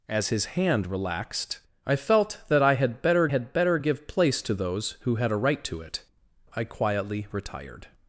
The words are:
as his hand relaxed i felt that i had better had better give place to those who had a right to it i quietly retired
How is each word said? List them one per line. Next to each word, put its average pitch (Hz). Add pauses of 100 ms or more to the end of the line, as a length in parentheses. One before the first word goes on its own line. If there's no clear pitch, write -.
as 107
his 107
hand 147
relaxed 92 (260)
i 135
felt 214
that 143
i 139
had 123
better 170
had 127
better 175
give 147
place 165
to 110
those 92
who 120
had 113
a 104
right 139
to 80
it - (520)
i 117
quietly 104
retired 69 (200)